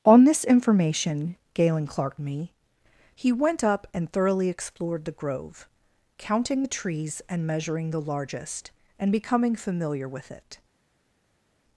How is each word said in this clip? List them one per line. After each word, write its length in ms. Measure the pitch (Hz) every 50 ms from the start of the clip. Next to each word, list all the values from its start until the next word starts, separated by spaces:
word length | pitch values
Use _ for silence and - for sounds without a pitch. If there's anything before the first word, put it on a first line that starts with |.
| _
On 180 | 214 220 240 254
this 200 | 294 311 - -
information, 920 | - 254 247 247 240 214 190 170 156 156 - - 175 151 147 - 170 180 _ _ _ _
Galen 320 | - 170 165 160 156 151
Clark 340 | 139 - - 139 135 - -
me, 300 | 147 143 139 143 165 170 _ _ _ _ _ _ _ _ _ _ _ _ _
he 180 | - - 254
went 300 | 240 233 294 311 339 320
up 240 | - 214 202 196 - - -
and 180 | 185 170 151
thoroughly 360 | - 196 185 190 190 190 185 185
explored 560 | 175 - - - _ - 175 170 170 160 156
the 80 | 165
grove, 560 | 156 - 156 143 131 131 78 78 - - - _ _ _ _ _ _ _ _ _ _ -
counting 440 | - - 208 233 247 - 277 262
the 80 | 269
trees 540 | 262 - - - 190 160 151 156 151 - - -
and 180 | - 185 170 160
measuring 440 | 160 156 160 156 165 156 160 165 160
the 120 | 160 160
largest, 680 | 147 151 147 143 139 - - 127 139 - - - - - _ _ _ _ _
and 140 | - 196 196
becoming 440 | 202 220 - - 254 240 240 240 226
familiar 520 | 214 - 202 180 170 165 147 147 139 131
with 240 | 131 135 131 - -
it. 280 | - - _ _ - - _ _ _ _ _ _ _ _ _ _ _ _ _ _ _ _ _ _ _ _ _ _ _